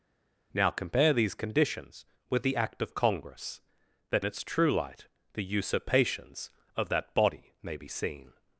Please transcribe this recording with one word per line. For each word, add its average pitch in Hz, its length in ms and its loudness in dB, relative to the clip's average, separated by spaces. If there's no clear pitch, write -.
Now, 98 160 2
compare 135 440 0
these 113 200 2
conditions 107 720 -2
with 123 140 0
the 131 140 0
act 110 240 -2
of 107 120 -6
Congress, - 680 -2
that 107 160 2
its - 180 -4
true 165 300 2
light 71 340 -2
the 101 100 -4
usurpations - 1040 0
of 107 140 -4
that 85 240 -2
body 101 400 2
may 82 140 -6
be 71 120 -14
seen. 69 440 -8